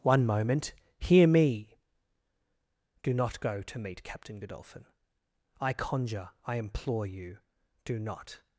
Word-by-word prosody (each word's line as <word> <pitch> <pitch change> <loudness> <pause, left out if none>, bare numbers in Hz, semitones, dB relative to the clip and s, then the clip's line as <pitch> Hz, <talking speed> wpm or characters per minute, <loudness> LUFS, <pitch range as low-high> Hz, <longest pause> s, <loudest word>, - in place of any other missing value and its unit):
One 130 -1 +5
moment 115 +7 0 0.2
hear 180 -2 +8
me! 125 -10 +3 1.2
Do 130 - -1
not 125 -5 -2
go 100 -1 -4
to 100 - -11
meet 90 -4 -10
Captain 105 -1 -13
Godolphin. 100 -2 -15 0.7
I 130 -1 0
conjure, 115 -9 -5
I 120 -1 -4
implore 110 0 -5
you 90 -2 -13 0.5
do 120 -3 -5
not!' 110 0 -10
115 Hz, 125 wpm, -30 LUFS, 105-130 Hz, 1.2 s, hear